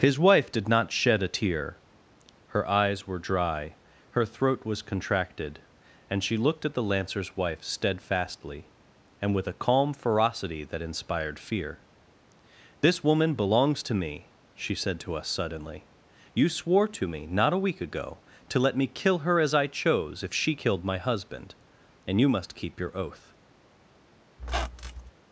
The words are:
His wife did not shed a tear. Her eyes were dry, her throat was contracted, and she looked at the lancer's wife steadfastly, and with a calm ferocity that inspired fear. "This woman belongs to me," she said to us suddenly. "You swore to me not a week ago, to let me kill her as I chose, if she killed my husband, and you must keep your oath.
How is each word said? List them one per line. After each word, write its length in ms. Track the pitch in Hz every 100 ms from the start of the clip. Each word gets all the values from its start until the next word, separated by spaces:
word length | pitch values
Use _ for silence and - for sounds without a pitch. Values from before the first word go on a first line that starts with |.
His 160 | 139 135
wife 340 | 180 190 -
did 160 | 113 101
not 240 | 113 110
shed 300 | - 127 110
a 60 | 92
tear. 500 | - 101 80 73 - _ - _ _ - _ _
Her 200 | 107 87
eyes 380 | 101 101 101
were 140 | - 92
dry, 560 | 85 95 87 78 76 - _ - _ 131
her 80 |
throat 400 | 113 - 135 131
was 160 | 113 104
contracted, 800 | - 95 - 98 90 - 76 73 - _ - - _
and 140 | 101
she 140 | - 113
looked 280 | 127 160
at 80 | 151
the 80 | 131
lancer's 560 | 107 98 92 101 90 -
wife 260 | 90 80
steadfastly, 1080 | - - 104 92 - 92 87 - 76 73 - _ _ _ _ _
and 140 | 104
with 120 | 98 92
a 140 | -
calm 320 | - 131 143
ferocity 720 | 143 120 107 113 - 90 80
that 180 | 73 82
inspired 560 | 80 80 - 85 78 76
fear. 440 | - 110 76 - _ _ _ _ _ _ _ - - _
"This 220 | 160 180
woman 320 | 147 156 160
belongs 480 | 123 98 110 143 143
to 180 | - 107
me," 300 | 80 76 - _ _
she 180 | - -
said 260 | 95 101 82
to 120 | -
us 140 | 80 -
suddenly. 580 | - 85 80 78 82 - _ _ - -
"You 160 | - 160
swore 380 | - 165 190 214
to 200 | - 87
me 200 | 78 80
not 260 | 95 123
a 100 | 185
week 160 | 190 -
ago, 420 | 85 78 - - - - -
to 100 | 127
let 160 | 127
me 120 | 127 135
kill 320 | - 196 180
her 200 | 151 175
as 140 | 151
I 140 | 147 147
chose, 560 | - 170 120 78 -
if 100 | 92
she 220 | - -
killed 320 | 147 123 95 95
my 120 | 95
husband, 580 | 123 110 - 64 - - _ _ _ _ -
and 140 | 98
you 80 | 139
must 260 | 104 - -
keep 240 | 85 -
your 160 | 90 95
oath. 380 | 80 - - _ _ _ _ _ _ _ _ _ _ _ - - - - - - - _ _